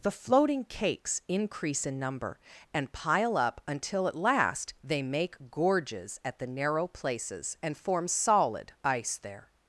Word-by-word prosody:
The 205 - +1
floating 270 +3 +4
cakes 210 -2 -1
increase 180 -7 -1
in 135 -2 -4
number, 130 -7 -5 0.3
and 145 -4 -1
pile 200 +8 +2
up 120 -2 +1
until 180 +7 -1
at - - -2
last 245 - +3
they 150 -3 -1
make 140 -1 -3
gorges 175 -1 0
at 125 0 -5
the 130 - -6
narrow 150 +6 0
places 130 -9 -4
and 155 -2 -4
form 175 -3 -1
solid 205 +3 +4
ice 130 -5 +1
there. 100 0 -14
155 Hz, 150 wpm, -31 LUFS, 135-190 Hz, 0.3 s, floating